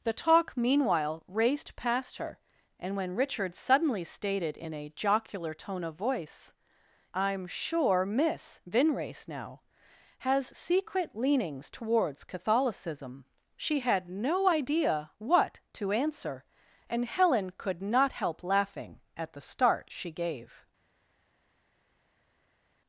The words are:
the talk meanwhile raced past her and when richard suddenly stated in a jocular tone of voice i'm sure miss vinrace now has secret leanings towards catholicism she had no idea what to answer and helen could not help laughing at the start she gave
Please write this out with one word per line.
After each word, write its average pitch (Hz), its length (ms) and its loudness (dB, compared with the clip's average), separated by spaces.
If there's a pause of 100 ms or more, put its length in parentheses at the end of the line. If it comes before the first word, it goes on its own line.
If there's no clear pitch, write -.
the 214 100 0
talk 330 440 4
meanwhile 208 680 2
raced 233 480 0
past 247 420 -2
her - 220 -8 (400)
and 196 180 -4
when 185 180 -4
richard 214 380 -2
suddenly 262 500 2
stated 190 540 -4
in 160 160 -8
a 147 160 -8
jocular 202 640 -2
tone 185 300 -6
of 165 100 -4
voice 185 640 -4 (580)
i'm 196 320 -2
sure 202 580 2
miss 214 640 -2
vinrace 190 600 0
now 131 340 -8 (560)
has 269 400 -2
secret 370 580 0
leanings 214 540 0
towards 220 540 0
catholicism 170 1000 -2 (300)
she 294 260 -2
had 190 280 0
no 294 400 2
idea 285 720 2
what 247 400 2 (140)
to 196 180 -2
answer 208 540 -2 (440)
and 240 160 0
helen 233 520 4
could 180 260 -4
not 247 300 2
help 175 280 -2
laughing 180 600 -2 (160)
at 165 160 -6
the 147 80 -12
start - 520 0
she - 200 -8
gave 156 560 -6 (2250)